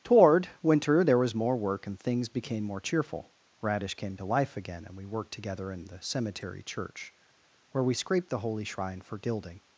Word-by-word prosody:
Toward 180 -7 +9
winter 155 +1 +6
there 125 -9 +7
was 125 -2 +2
more 115 +3 +2
work 100 -4 -2
and 100 -1 -8
things 125 +1 -1
became 115 -2 -4
more 100 -2 -6
cheerful. 155 -2 -2 0.3
Radish 105 -3 -1
came 95 -2 -8
to 95 0 -10
life 135 +7 +1
again 90 -4 -10
and 95 - -16
we 95 - -13
worked 110 +2 -7
together 95 -3 -7
in 90 -3 -10
the 95 -1 -16
cemetery 105 +3 -5
church, - - -8 0.6
where 130 - 0
we 125 0 +3
scraped 180 +7 0
the 130 - -2
holy 110 -1 -4
shrine 95 -3 -6
for 105 - -11
gilding. 100 -4 -6
110 Hz, 195 wpm, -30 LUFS, 95-125 Hz, 0.6 s, Toward